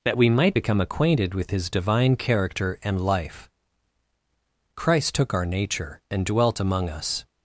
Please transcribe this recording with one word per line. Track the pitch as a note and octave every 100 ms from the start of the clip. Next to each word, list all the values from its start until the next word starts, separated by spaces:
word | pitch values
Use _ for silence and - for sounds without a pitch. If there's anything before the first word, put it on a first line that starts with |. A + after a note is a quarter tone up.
That | A#2+ A#2+
we | A#2+
might | A#2+ F#3
become | D3+ - G#2
acquainted | F#2 - D#3+ D3+ F#2
with | F#2+ F2
His | G2 F2+
divine | G2 F#2+ A2+ C3 B2+
character | - A2 F#2 - F#2 -
and | G#2 F#2+
life, | F#2+ F#2+ D#2+ - - _ _ _ _ _ _ _ _ _ _ _ _ -
Christ | - E3 -
took | - C3+
our | F#2 F2
nature, | F#2 G2+ - D#2 - _
and | G2+ F#2
dwelt | G#2+ A#2+ -
among | G2 F#2 F2
us. | D#2 - - - _